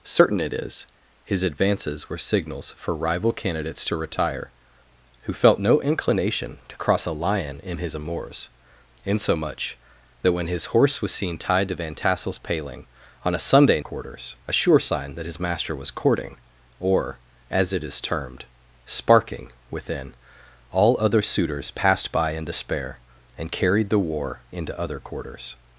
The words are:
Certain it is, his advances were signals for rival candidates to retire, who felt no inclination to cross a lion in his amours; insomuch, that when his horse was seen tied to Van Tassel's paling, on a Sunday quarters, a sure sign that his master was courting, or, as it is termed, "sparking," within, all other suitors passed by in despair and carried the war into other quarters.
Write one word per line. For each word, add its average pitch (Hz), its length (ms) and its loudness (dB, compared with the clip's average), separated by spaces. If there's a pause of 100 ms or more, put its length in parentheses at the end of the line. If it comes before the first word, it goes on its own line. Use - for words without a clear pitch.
Certain - 360 4
it 78 140 -2
is, - 340 -8 (360)
his 92 200 -2
advances 95 640 -2
were - 80 -6
signals 76 600 -2
for - 180 -4
rival 85 360 0
candidates 80 540 -4
to - 100 -2
retire, 80 560 -4 (720)
who - 120 -6
felt 110 260 6
no 104 220 4
inclination 104 760 -2 (100)
to - 80 -16
cross - 300 0
a 87 60 -2
lion 78 520 -2
in 87 140 -6
his 80 160 -4
amours; 78 560 -8 (560)
insomuch, 87 720 -2 (460)
that 92 80 6
when 87 160 0
his 87 180 -2
horse 135 360 4
was 104 100 0
seen 87 260 0
tied 95 300 0
to 92 80 -4
Van 80 200 -6
Tassel's - 440 -2
paling, 71 480 -6 (360)
on 90 120 0
a 85 40 -4
Sunday 127 400 6
quarters, - 560 -10 (120)
a - 60 -4
sure - 260 6
sign 71 360 0
that 82 100 -8
his 82 140 -6
master 87 340 -2
was 69 180 -6
courting, - 440 0 (420)
or, 90 420 0 (300)
as 92 220 0
it 85 120 -2
is 71 180 -2
termed, 69 420 -6 (420)
"sparking," - 680 2 (160)
within, 73 460 -6 (540)
all 107 300 4
other 107 220 4
suitors 76 500 0
passed - 400 2
by 80 200 0
in 80 120 -4
despair 71 560 -2 (380)
and 80 160 -4
carried 98 360 2
the 107 100 4
war 76 520 -4
into 85 260 -6
other 76 220 -4
quarters. - 560 -10 (220)